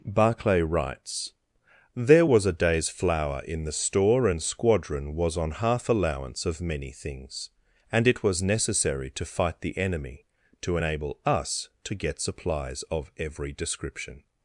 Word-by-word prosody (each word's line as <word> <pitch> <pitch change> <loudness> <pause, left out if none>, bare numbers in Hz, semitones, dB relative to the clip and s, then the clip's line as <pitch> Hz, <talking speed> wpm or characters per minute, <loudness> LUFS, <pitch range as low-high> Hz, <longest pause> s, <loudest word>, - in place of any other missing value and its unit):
Barclay 110 -3 +3
writes, 80 -5 -3 0.6
'There 150 +8 +8
was 110 -10 +5
a 95 - +2
day's 80 -1 +2
flour 75 -7 -1
in 80 -1 -6
the 75 - -5
store 100 +10 +4
and 85 -3 0
squadron 80 -8 0
was 85 -1 0
on 80 -2 -2
half 115 +7 -1
allowance 75 - -1
of 85 0 -3
many 75 -6 -5
things,' 65 -1 -10 0.4
and 115 +2 +3
'it 125 - +5
was 95 -2 +2
necessary 95 -9 +1
to - - -7
fight - - -2
the - - -5
enemy 85 -9 -4 0.4
to 85 -1 -1
enable 75 -3 -3
us - - 0
to - - -5
get - - -5
supplies 65 -5 -4
of 80 -5 -4
every 70 -2 -7
description.' - - -7
80 Hz, 150 wpm, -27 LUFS, 75-100 Hz, 0.6 s, There